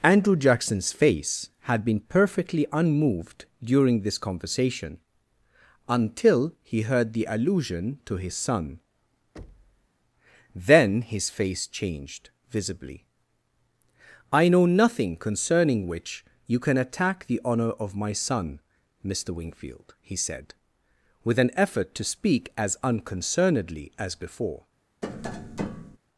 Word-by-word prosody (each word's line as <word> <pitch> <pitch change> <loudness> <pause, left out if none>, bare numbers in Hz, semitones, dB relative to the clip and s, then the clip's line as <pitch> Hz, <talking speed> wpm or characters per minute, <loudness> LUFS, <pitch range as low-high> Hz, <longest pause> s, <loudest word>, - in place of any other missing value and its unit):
Andrew 195 +4 +7
Jackson's 120 - +2
face - - +1
had 115 -3 -1
been 110 -2 +1
perfectly 180 - +1
unmoved 150 - 0 0.2
during 125 -2 +4
this 105 0 -2
conversation 125 - -3 0.9
until 125 - +3
he 115 -2 -3
heard 115 -1 0
the 110 -1 -2
allusion 120 - -2
to 100 - -5
his 90 -1 -7
son. 75 -4 -3 1.7
Then 100 +4 +6
his 110 -4 -3
face 95 -3 -3
changed 80 -9 -8 0.2
visibly. - - -7 1.3
"I 155 +5 +7
know 180 0 +7
nothing 185 - +3
concerning 115 - +1
which 85 0 -9 0.2
you 120 +1 0
can 135 0 +2
attack 185 +9 -2
the 120 -2 -2
honor 115 -1 +1
of 105 -3 -7
my 105 +1 -4
son, 85 -8 -3 0.4
Mister 95 -1 -5
Wingfield," 85 -2 -13
he - - -12
said, - - -4 0.7
with 120 +2 0
an 125 -1 +5
effort 195 +1 0
to - - -6
speak - - 0
as 100 -4 0
unconcernedly 100 - -1
as - - -6
before. - - -8
115 Hz, 110 wpm, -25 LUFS, 95-150 Hz, 1.7 s, Andrew